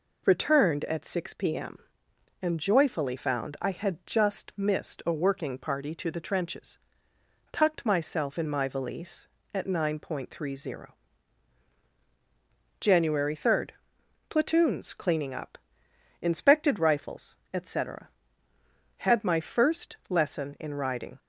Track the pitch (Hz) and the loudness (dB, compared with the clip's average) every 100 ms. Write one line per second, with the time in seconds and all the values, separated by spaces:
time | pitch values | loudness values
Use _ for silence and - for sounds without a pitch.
0 | _ _ - 180 - 302 190 147 - 160 | _ _ 2 2 4 6 6 2 -2 -4
1 | - 175 - - 165 160 131 - _ _ | -2 -6 -6 -4 -2 -2 -6 -12 _ _
2 | _ _ _ _ 180 165 190 233 285 - | _ _ _ _ -2 -2 4 4 4 0
3 | 135 120 139 123 135 - 196 180 208 165 | -4 -2 -2 -2 -4 -4 -4 -2 -4 -4
4 | - 226 208 - - - 202 185 - - | -2 2 2 0 -14 -2 0 0 -2 -6
5 | - 156 185 190 147 131 - 139 139 165 | -2 2 2 2 -4 -4 -4 -4 -4 -4
6 | 170 160 - 190 175 - - - _ _ | -4 -4 -2 -2 -2 -8 -14 -20 _ _
7 | _ _ _ _ _ - 311 - 233 180 | _ _ _ _ _ 2 2 2 0 0
8 | 160 165 143 - 160 147 135 135 123 120 | 0 -2 -2 -2 -2 0 0 -2 -4 -6
9 | 175 - - _ _ 196 - 180 151 151 | -10 -14 -18 _ _ -4 -2 0 0 -2
10 | - 147 131 - 143 139 139 107 - _ | -6 -6 -6 -6 -6 -6 -6 -8 -12 _
11 | _ _ _ _ _ _ _ _ _ _ | _ _ _ _ _ _ _ _ _ _
12 | _ _ _ _ _ _ _ _ 214 180 | _ _ _ _ _ _ _ _ 4 4
13 | 160 151 143 156 240 180 - _ _ _ | 4 0 -2 0 0 0 -2 _ _ _
14 | _ _ _ 311 302 330 330 151 - - | _ _ _ -2 2 2 2 0 -6 -4
15 | - 160 135 127 - - _ _ _ _ | 0 0 -2 -6 -8 -16 _ _ _ _
16 | _ _ 175 165 - 294 311 208 160 147 | _ _ -2 4 6 6 4 2 2 2
17 | - - - - _ 180 - 160 127 - | -2 -12 -14 -18 _ -6 -4 -4 -4 -8
18 | - _ _ _ _ _ _ _ _ _ | -14 _ _ _ _ _ _ _ _ _
19 | 190 233 202 165 - - 277 330 - - | 0 2 2 0 0 2 2 2 -10 -16
20 | _ 180 151 - 143 143 151 143 135 127 | _ 0 0 -2 -8 -6 -6 -4 -2 -4
21 | - 127 | -8 -12